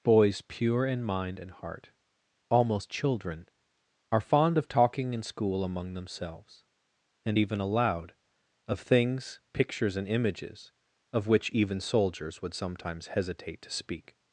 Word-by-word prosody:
Boys 110 Hz, -4 st, +7 dB
pure 120 Hz, +2 st, 0 dB
in 130 Hz, -2 st, -1 dB
mind 95 Hz, -3 st, -3 dB
and 90 Hz, +1 st, -13 dB
heart, -, -, -12 dB, 0.6 s
almost 115 Hz, -4 st, +3 dB
children, 95 Hz, -, -2 dB, 0.6 s
are 110 Hz, -, +4 dB
fond 155 Hz, +8 st, +4 dB
of 155 Hz, -, +2 dB
talking 125 Hz, +1 st, +3 dB
in 115 Hz, -1 st, -4 dB
school 95 Hz, -3 st, -2 dB
among 90 Hz, 0 st, -5 dB
themselves, 90 Hz, -2 st, -11 dB, 0.6 s
and 110 Hz, -1 st, +2 dB
even 105 Hz, 0 st, +2 dB
aloud, 100 Hz, -4 st, 0 dB, 0.5 s
of -, -, -2 dB
things, 125 Hz, +1 st, +2 dB
pictures, 100 Hz, -2 st, 0 dB
and 95 Hz, 0 st, -3 dB
images 110 Hz, -4 st, -2 dB, 0.4 s
of 110 Hz, -2 st, -1 dB
which 110 Hz, -1 st, +4 dB
even 100 Hz, -4 st, +1 dB
soldiers 85 Hz, -4 st, 0 dB
would 90 Hz, -2 st, -7 dB
sometimes 90 Hz, -3 st, -7 dB
hesitate -, -, -5 dB
to -, -, -16 dB
speak. -, -, -7 dB
105 Hz, 140 wpm, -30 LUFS, 90-120 Hz, 0.6 s, Boys